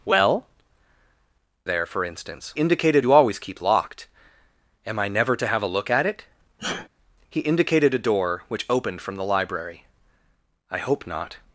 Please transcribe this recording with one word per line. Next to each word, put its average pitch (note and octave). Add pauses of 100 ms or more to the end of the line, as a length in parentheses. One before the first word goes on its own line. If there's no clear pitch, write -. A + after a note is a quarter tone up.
"Well?" G2+ (1160)
"There, E2+
for F#2
instance, E2
indicated D3+
you B2
always C3+
keep -
locked. - (760)
Am A2
I G2+
never A2+
to A#2+
have A2
a G2+
look F#2+
at C3
it?" G#3 (1040)
He D#3
indicated D3+
a B2+
door G2
which -
opened A#2+
from G2
the F#2+
library. F2+ (840)
"I F#2
hope -
not." E2 (160)